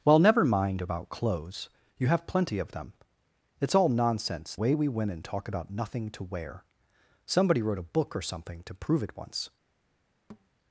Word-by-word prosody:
"Well, 150 +1 +9
never 215 +8 +8
mind 95 -7 +2
about 90 -1 -5
clothes. 90 -6 -4 0.3
You 125 - +1
have 170 +4 +3
plenty 180 - 0
of 95 - -4
them. - - -10 0.7
It's 140 +7 +1
all 190 -4 +7
nonsense, 115 -9 0
way 115 +9 +2
we 150 -1 +2
women 105 - -3
talk - - -6
about - - -6
nothing 110 +1 -5
to 100 - -10
wear. 90 -4 -9 0.6
Somebody 180 -8 +4
wrote 105 -3 -1
a 85 -2 -11
book 160 -2 0
or 100 - -2
something 85 0 -8
to - - -13
prove 155 - 0
it 100 - -8
once. - - -6
110 Hz, 175 wpm, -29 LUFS, 90-150 Hz, 0.7 s, Well